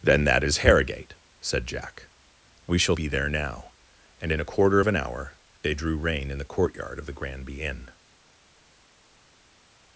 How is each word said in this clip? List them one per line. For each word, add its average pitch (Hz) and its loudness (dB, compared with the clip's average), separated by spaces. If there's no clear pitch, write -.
'Then 73 6
that 67 4
is 73 0
Harrogate,' - 4
said 58 -4
Jack. - -10
'We 87 2
shall 90 2
be 80 0
there 71 -2
now,' 73 -6
and 82 -2
in 76 0
a 78 -6
quarter 98 6
of 98 4
an 104 2
hour 67 -6
they 76 -2
drew 80 -2
rein 73 -2
in 69 -6
the 69 -6
courtyard - -2
of 73 -12
the 69 -10
Granby 67 -10
inn. 67 -8